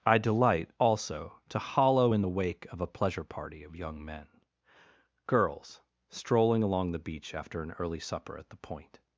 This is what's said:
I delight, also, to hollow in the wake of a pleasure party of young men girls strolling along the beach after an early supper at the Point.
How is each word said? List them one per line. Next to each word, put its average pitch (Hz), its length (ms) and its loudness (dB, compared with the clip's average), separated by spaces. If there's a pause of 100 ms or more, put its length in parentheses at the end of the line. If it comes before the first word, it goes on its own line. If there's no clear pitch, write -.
I 113 120 8
delight, 110 600 2
also, 107 680 0
to 123 100 -6
hollow 131 560 4
in 107 100 4
the 95 80 2
wake 90 440 -4
of 87 100 -8
a 87 60 -2
pleasure 87 360 -4
party 76 400 -12
of 78 120 -18
young 78 280 -10
men 78 240 -14 (960)
girls 92 560 0 (280)
strolling 113 520 2
along 92 300 0
the 82 80 -4
beach 80 340 -10
after 80 280 -8
an 80 100 -8
early 82 280 -6
supper - 380 -10
at - 120 -18
the - 60 -18
Point. - 440 -16 (180)